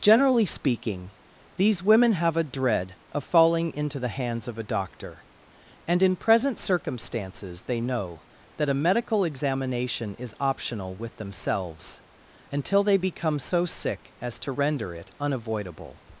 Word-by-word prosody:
Generally 230 Hz, 0 st, +7 dB
speaking, 110 Hz, -, -2 dB, 0.5 s
these 195 Hz, -1 st, +3 dB
women 225 Hz, +3 st, +7 dB
have 165 Hz, -3 st, +1 dB
a 165 Hz, -, +3 dB
dread 125 Hz, -, -1 dB, 0.2 s
of 145 Hz, -, -3 dB
falling 165 Hz, 0 st, +5 dB
into 150 Hz, -1 st, -3 dB
the 125 Hz, -, -1 dB
hands 120 Hz, -2 st, -4 dB
of 120 Hz, -2 st, -6 dB
a 115 Hz, -, -4 dB
doctor, 100 Hz, -3 st, -5 dB, 0.6 s
and 175 Hz, +2 st, +3 dB
in 185 Hz, -1 st, +5 dB
present 230 Hz, +6 st, +4 dB
circumstances 105 Hz, -, -4 dB
they 120 Hz, -2 st, -2 dB
know 100 Hz, -10 st, -3 dB, 0.3 s
that 150 Hz, -1 st, +1 dB
a -, -, +3 dB
medical 195 Hz, -, +2 dB
examination 130 Hz, -, -2 dB
is 120 Hz, -2 st, -8 dB
optional 115 Hz, -8 st, -2 dB
with 115 Hz, +4 st, -9 dB
themselves, 95 Hz, -4 st, -5 dB, 0.5 s
until 200 Hz, +8 st, +2 dB
they 200 Hz, -1 st, +6 dB
become 165 Hz, -5 st, -1 dB
so 175 Hz, +6 st, +1 dB
sick 175 Hz, -, -5 dB
as 120 Hz, -1 st, -5 dB
to 135 Hz, -, -4 dB
render 140 Hz, -, -1 dB
it 85 Hz, +3 st, -12 dB
unavoidable. 110 Hz, -, -4 dB
135 Hz, 145 wpm, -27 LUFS, 110-175 Hz, 0.6 s, Generally